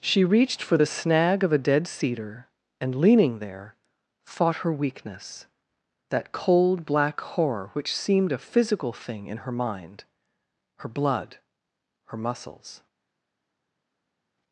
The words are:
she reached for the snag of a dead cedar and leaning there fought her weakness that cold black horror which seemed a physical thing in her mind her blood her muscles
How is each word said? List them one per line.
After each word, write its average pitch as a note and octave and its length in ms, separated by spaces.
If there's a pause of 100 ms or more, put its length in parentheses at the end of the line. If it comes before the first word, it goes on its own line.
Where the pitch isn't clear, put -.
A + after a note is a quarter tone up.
she - 200
reached A3 400
for E3 160
the D3+ 80
snag E3+ 580
of E3+ 80
a D3+ 80
dead C#3+ 260
cedar A#2 640 (320)
and C3 160
leaning D#3 440
there G2 360 (500)
fought - 380
her E3+ 80
weakness C3+ 760 (640)
that - 220
cold F3+ 540
black D3 340
horror A#2 540
which - 200
seemed F#3+ 380
a B2+ 60
physical F3 560
thing G#2 340
in A2 120
her C3 120
mind G#2+ 540 (720)
her - 120
blood B2 500 (680)
her - 120
muscles - 640 (1700)